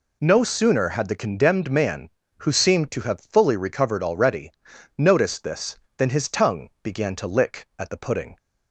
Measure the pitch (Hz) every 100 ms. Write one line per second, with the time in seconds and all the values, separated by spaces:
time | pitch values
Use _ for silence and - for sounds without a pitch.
0 | _ _ 156 214 233 - 226 139 87 95
1 | 101 104 110 101 147 190 160 139 131 73
2 | - _ _ _ - 139 - 185 151 -
3 | 117 98 _ 214 185 104 95 - 131 101
4 | 90 85 127 95 76 _ - - - -
5 | 160 175 104 - 82 80 - - _ -
6 | 131 143 - - 196 87 62 _ 110 104
7 | 101 95 95 104 123 - - - - 90
8 | - 113 78 - _ _ _